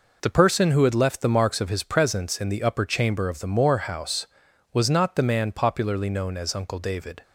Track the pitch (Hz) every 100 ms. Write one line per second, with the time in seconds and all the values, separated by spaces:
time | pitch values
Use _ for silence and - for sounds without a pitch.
0 | _ _ - - 185 - 180 143 135 117
1 | 131 - 127 113 113 - 92 101 - -
2 | 147 101 90 - 101 104 117 - 107 -
3 | 117 104 92 85 92 104 143 127 - 82
4 | 78 - - _ _ _ _ 120 117 160
5 | 180 - 127 113 110 - 117 - 104 98
6 | 101 98 95 90 87 98 95 92 92 92
7 | 82 82 _